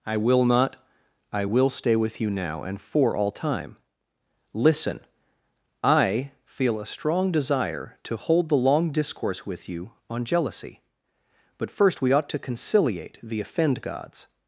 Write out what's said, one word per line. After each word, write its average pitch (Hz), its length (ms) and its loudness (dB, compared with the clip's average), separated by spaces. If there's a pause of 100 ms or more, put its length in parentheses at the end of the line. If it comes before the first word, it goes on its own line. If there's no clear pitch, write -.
"I 110 120 -2
will 123 280 4
not, 123 320 4 (540)
I 101 140 -2
will 120 260 2
stay 117 280 0
with 110 240 -2
you 107 100 0
now 82 320 -4
and 95 180 -8
for 131 360 0
all 101 160 0
time. 107 440 -6 (760)
Listen! 120 480 0 (840)
I 127 480 2 (140)
feel 117 340 -2
a 104 80 -8
strong 180 460 -2
desire 127 720 -2
to 117 120 -4
hold 165 320 0
the 156 80 4
long 143 340 2
discourse 135 540 -4
with 92 240 -8
you 90 240 -8 (160)
on 117 160 -4
jealousy. 143 560 -2 (800)
But 113 120 -4
first - 300 2
we 127 120 2
ought 143 160 2
to 143 100 -4
conciliate 120 840 -2
the 110 180 -6
offend 147 400 0
gods." - 480 -10 (180)